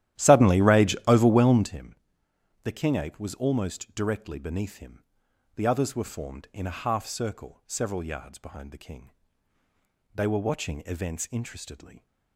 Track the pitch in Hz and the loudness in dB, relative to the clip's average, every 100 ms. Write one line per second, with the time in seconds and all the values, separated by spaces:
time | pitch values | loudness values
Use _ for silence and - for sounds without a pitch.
0 | _ - - 139 113 90 101 107 101 - | _ 0 6 8 8 6 6 6 4 2
1 | - 120 117 113 123 120 95 71 62 _ | 4 6 6 6 6 4 2 -6 -16 _
2 | _ _ _ _ _ _ 110 - 156 120 | _ _ _ _ _ _ -12 -4 -2 -2
3 | 78 - 104 - 131 131 95 - - - | -4 -8 -12 -4 -2 -2 -4 -8 -12 -4
4 | 104 104 - 71 76 87 101 - 65 62 | -4 -4 -8 -12 -8 -6 -8 -12 -20 -20
5 | _ _ _ _ _ - 110 123 131 - | _ _ _ _ _ -4 -2 0 -2 -4
6 | - - 71 67 - - 92 90 123 110 | -8 -10 -12 -14 -16 -10 -10 -6 -6 -6
7 | - - 117 - 65 _ _ - 113 98 | -6 -8 -8 -8 -18 _ _ -8 -6 -6
8 | 80 71 - - - 82 71 69 - 73 | -8 -12 -14 -20 -18 -18 -18 -20 -18 -20
9 | 62 _ _ _ _ _ _ _ _ _ | -20 _ _ _ _ _ _ _ _ _
10 | _ 104 104 104 107 151 - 73 - 85 | _ -4 -2 -2 -2 -4 -6 -10 -8 -8
11 | 90 82 - 117 117 - - - - - | -6 -6 -8 -8 -8 -14 -18 -18 -20 -20
12 | _ _ _ | _ _ _